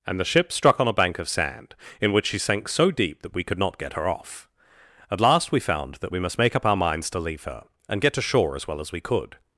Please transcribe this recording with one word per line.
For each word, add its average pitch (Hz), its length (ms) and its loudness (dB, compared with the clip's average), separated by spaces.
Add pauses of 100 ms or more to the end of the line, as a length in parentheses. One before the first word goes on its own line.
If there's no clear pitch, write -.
and 92 140 -2
the 92 60 0
ship - 260 2
struck - 280 4
on 127 80 2
a 110 60 0
bank 90 260 0
of 85 100 -8
sand, 69 460 -6 (240)
in 107 120 2
which 104 160 4
she 104 100 -4
sank 104 300 -2
so 180 240 2
deep 101 300 -2
that - 140 -14
we 90 80 -2
could 90 160 -4
not 95 180 -2
get - 160 -8
her 80 140 -2
off. - 420 -6 (600)
At 98 120 -2
last 139 300 4
we 139 80 2
found 71 360 -4
that - 180 -8
we 90 100 -4
must 90 180 -4
make 117 160 4
up 127 120 0
our 101 100 4
minds 82 340 0
to 92 80 -4
leave 80 260 -6
her, 62 200 -10 (240)
and 104 120 -2
get 143 140 4
to 131 60 -2
shore 85 340 2
as - 120 -8
well 76 140 -4
as 76 120 -8
we 87 80 -6
could. - 380 -2 (180)